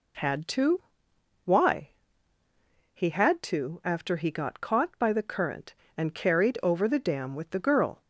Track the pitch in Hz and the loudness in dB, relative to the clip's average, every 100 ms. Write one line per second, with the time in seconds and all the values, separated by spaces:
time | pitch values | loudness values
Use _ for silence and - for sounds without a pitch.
0 | _ - 143 139 160 - 277 359 _ _ | _ -4 -2 -2 -4 0 2 0 _ _
1 | _ _ _ _ - 196 359 - - _ | _ _ _ _ 2 4 4 0 -8 _
2 | _ _ _ _ _ _ _ _ _ - | _ _ _ _ _ _ _ _ _ -4
3 | 170 170 233 349 - 156 131 170 175 170 | -4 4 2 2 -2 -4 -4 -6 -4 -4
4 | - 170 160 156 143 - - 226 339 _ | -2 -2 -2 -2 -6 -8 -2 0 0 _
5 | 226 214 208 - 160 - - _ _ - | 0 0 -4 -4 -4 -4 -14 _ _ -6
6 | 160 - 190 165 214 - 180 175 214 285 | -6 0 2 4 2 2 0 0 0 0
7 | - 139 131 135 165 196 277 285 139 - | 0 -2 -6 -8 -6 -4 2 2 2 -2